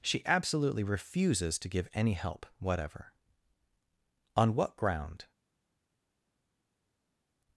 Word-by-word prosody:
"She - - 0
absolutely 145 - +2
refuses 100 - 0
to 95 - -8
give 90 -2 -3
any 110 +1 +2
help, 85 - -6
whatever." 90 -5 -4 1.2
"On 110 +1 +5
what - - +1
ground?" 90 -9 -3
100 Hz, 85 wpm, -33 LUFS, 90-125 Hz, 1.2 s, On